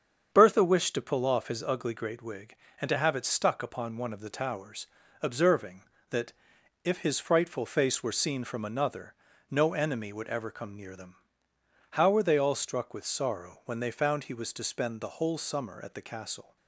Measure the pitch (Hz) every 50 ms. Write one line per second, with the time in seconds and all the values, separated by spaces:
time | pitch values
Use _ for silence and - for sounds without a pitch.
0 | _ _ _ _ _ _ _ 196 214 214 - 226 190 170 185 170 - - - 139
1 | - - 147 127 123 131 127 117 - - 120 113 - - 131 120 - 120 113 -
2 | 117 107 117 120 113 117 104 98 104 - - _ _ - _ - - - 143 131
3 | 147 160 143 131 - - - - - 185 151 - - - - 127 117 117 113 113
4 | 123 120 107 98 104 104 - - 135 135 113 95 98 104 104 - - _ _ _
5 | _ _ _ _ - 139 120 123 165 185 170 120 107 98 92 92 _ _ _ _
6 | _ _ - 120 117 - _ _ _ _ _ _ _ _ _ _ _ 175 180 -
7 | - 156 131 - - - 170 165 175 - - 139 117 - - 156 139 131 - -
8 | - 117 - - - 160 139 131 120 - - 117 107 104 113 135 143 135 - 95
9 | 95 - _ _ _ _ _ _ _ _ 139 143 151 160 185 160 147 156 139 113
10 | 107 101 101 107 113 - 117 117 110 110 - - 117 104 101 104 101 92 95 92
11 | 92 90 90 _ _ _ _ _ _ _ _ _ _ _ _ _ _ _ - 151
12 | 165 190 202 220 202 170 156 147 139 143 135 - - - - 127 - _ - 107
13 | - - - - 143 131 107 87 87 90 87 - _ - 120 117 123 120 110 -
14 | 151 147 147 147 127 - 135 113 117 - - - 117 - - - 127 117 113 110
15 | 110 98 - - 165 160 165 151 - - - 143 131 98 87 87 - - _ 107
16 | - - 120 113 104 - - - - - _ _ _